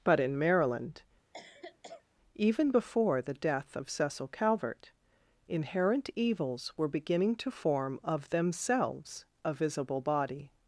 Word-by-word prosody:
But 160 -4 +6
in 135 +1 +1
Maryland, 155 -3 +2 1.3
even 225 +7 +3
before 225 - +3
the 140 +2 -6
death 145 -1 -2
of 135 - -8
Cecil 145 -3 -2
Calvert, 220 - -1 0.6
inherent 185 - 0
evils 165 - -1
were 155 -1 0
beginning 175 +9 +1
to 265 - -4
form 135 - -1
of 155 -4 -3
themselves 175 +9 0 0.2
a 160 - 0
visible 145 -3 -2
body. 140 0 -2
155 Hz, 120 wpm, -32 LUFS, 140-205 Hz, 1.3 s, But